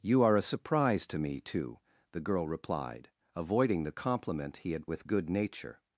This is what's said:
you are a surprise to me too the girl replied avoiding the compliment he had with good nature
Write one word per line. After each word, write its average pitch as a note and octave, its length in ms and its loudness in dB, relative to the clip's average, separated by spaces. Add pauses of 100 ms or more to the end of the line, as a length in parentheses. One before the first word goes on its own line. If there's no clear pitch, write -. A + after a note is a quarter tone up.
you B2 200 4
are A2 120 8
a G2+ 60 4
surprise C3 680 0
to - 120 -4
me C#2+ 200 -2
too C2 380 -4 (340)
the E2+ 100 -6
girl F2 260 0
replied C#2 640 -6 (240)
avoiding F#2+ 480 2
the D2+ 80 -4
compliment D#2+ 680 -4
he - 140 -6
had D#2 180 -4
with E2 180 -6
good F2+ 240 0
nature G2 500 -4 (160)